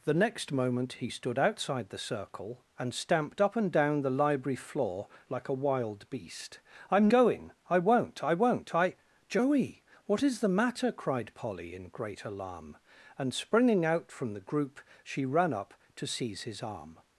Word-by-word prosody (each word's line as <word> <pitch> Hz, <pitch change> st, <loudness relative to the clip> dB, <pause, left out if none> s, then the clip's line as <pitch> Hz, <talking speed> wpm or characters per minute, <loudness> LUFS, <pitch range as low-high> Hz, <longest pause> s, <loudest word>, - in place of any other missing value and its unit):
The 150 Hz, -, +2 dB
next 210 Hz, -1 st, +1 dB
moment 125 Hz, -2 st, 0 dB
he 120 Hz, -3 st, -7 dB
stood 125 Hz, +1 st, -5 dB
outside 145 Hz, -, 0 dB
the -, -, -7 dB
circle 125 Hz, +1 st, -9 dB
and 125 Hz, -1 st, -3 dB
stamped 160 Hz, -, 0 dB
up 200 Hz, +1 st, +4 dB
and 210 Hz, -6 st, +1 dB
down 150 Hz, -2 st, +3 dB
the 135 Hz, -, 0 dB
library 140 Hz, 0 st, +1 dB
floor -, -, -4 dB, 0.2 s
like -, -, -6 dB
a 135 Hz, -1 st, -2 dB
wild 125 Hz, -8 st, -2 dB
beast. -, -, -11 dB, 0.3 s
"I'm 205 Hz, +3 st, +6 dB
going; 245 Hz, -1 st, +5 dB, 0.2 s
I 175 Hz, +1 st, +5 dB
won't, 225 Hz, +4 st, +3 dB
I 165 Hz, -, +3 dB
won't, 240 Hz, 0 st, +2 dB
I" 175 Hz, +2 st, +3 dB, 0.3 s
"Joey, 255 Hz, +4 st, +2 dB, 0.2 s
what 205 Hz, +5 st, +1 dB
is 270 Hz, -6 st, +2 dB
the 205 Hz, -5 st, +2 dB
matter?" 245 Hz, +2 st, +1 dB
cried 120 Hz, -, -4 dB
Polly, 85 Hz, -2 st, -8 dB
in 90 Hz, -1 st, -14 dB
great -, -, -9 dB
alarm, 90 Hz, -6 st, -10 dB, 0.4 s
and 130 Hz, -3 st, -3 dB
springing 220 Hz, -, +4 dB
out 165 Hz, +1 st, 0 dB
from 125 Hz, -6 st, -6 dB
the 100 Hz, -2 st, -13 dB
group, 145 Hz, -2 st, -2 dB, 0.2 s
she 140 Hz, -, -4 dB
ran 170 Hz, +7 st, +3 dB
up 100 Hz, 0 st, -7 dB, 0.2 s
to -, -, -7 dB
seize -, -, -4 dB
his -, -, -10 dB
arm. 80 Hz, +2 st, -11 dB
145 Hz, 175 wpm, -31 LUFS, 125-205 Hz, 0.4 s, I'm